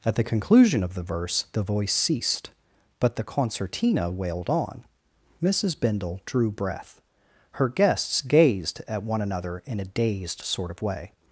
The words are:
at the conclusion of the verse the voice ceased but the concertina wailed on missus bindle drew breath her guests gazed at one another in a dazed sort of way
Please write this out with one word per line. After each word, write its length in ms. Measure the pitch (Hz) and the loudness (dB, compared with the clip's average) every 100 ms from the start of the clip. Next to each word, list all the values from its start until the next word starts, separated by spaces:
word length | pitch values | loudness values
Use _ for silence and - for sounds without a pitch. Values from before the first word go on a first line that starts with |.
at 120 | 117 | 0
the 80 | 107 | 0
conclusion 600 | 107 110 - 240 233 127 | 0 -2 6 8 8 4
of 120 | 90 | -2
the 80 | 92 | -4
verse 420 | 87 85 87 - - | -6 -4 -2 -4 -2
the 80 | 113 | -4
voice 320 | 95 104 101 | 0 -2 0
ceased 560 | - - 131 - - - _ _ _ _ _ | -2 0 0 -2 -4 -8 _ _ _ _ _
but 180 | 123 - | 0 0
the 60 | |
concertina 840 | 107 - 117 - 95 - 240 165 87 | -4 -2 -2 -2 -6 0 0 2 0
wailed 400 | 90 90 85 - | -2 -4 -4 -2
on 340 | 160 131 - - _ _ _ _ _ | -2 -2 -10 -20 _ _ _ _ _
missus 340 | 170 202 196 156 | -2 0 -2 0
bindle 460 | 120 104 92 92 | 0 0 -4 -6
drew 260 | - 131 113 | -2 0 0
breath 520 | 104 98 85 - - _ _ _ _ _ | 0 -4 -4 -12 -20 _ _ _ _ _
her 160 | - 127 | -2 -2
guests 540 | 123 196 98 - - | 4 2 2 -2 -4
gazed 580 | 131 151 156 98 80 - - | 4 6 6 4 -4 -8 -6
at 160 | 107 | -6
one 160 | 110 110 | -2 -2
another 420 | 101 92 90 90 - | 0 -2 -4 -8 -6
in 120 | 107 | -6
a 60 | |
dazed 560 | 92 - 113 101 87 - | -4 0 0 0 -6 -8
sort 300 | - - 90 | -6 -6 -6
of 120 | 87 | -4
way 340 | 104 90 85 _ _ | -4 -4 -8 _ _